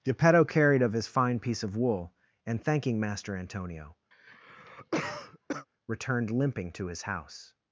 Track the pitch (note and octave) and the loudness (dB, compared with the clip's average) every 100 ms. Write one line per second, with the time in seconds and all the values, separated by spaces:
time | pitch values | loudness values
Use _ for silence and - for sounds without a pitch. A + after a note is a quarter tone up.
0 | - A#2+ E3 E3+ D#3 D#3+ D3 C3+ A#2+ A2+ | -2 4 6 6 6 6 6 6 4 0
1 | - - B2 A#2+ A#2+ A2 G#2 G#2+ B2 G2 | -2 0 0 0 -2 -4 -4 -2 0 0
2 | E2+ _ _ _ - A2+ - D3+ C3+ A2 | -4 _ _ _ -6 -4 0 0 0 -2
3 | G#2+ G2+ - F#2+ F#2 G2+ F2+ D#2+ D2+ - | -2 -6 -8 -8 -8 -8 -8 -10 -16 -20
4 | _ _ - - - - - - - - | _ _ -20 -20 -20 -20 -20 -20 -6 -6
5 | - D5 - - _ - - _ - A2 | -4 -10 -14 -20 _ -12 -12 _ -10 -8
6 | - A#2+ A2 A#2+ C#3 A#2+ F2 - F#2 E2+ | -2 -2 0 0 0 -2 -8 -8 -8 -6
7 | - F2+ D2+ - - _ _ | -6 -8 -8 -20 -20 _ _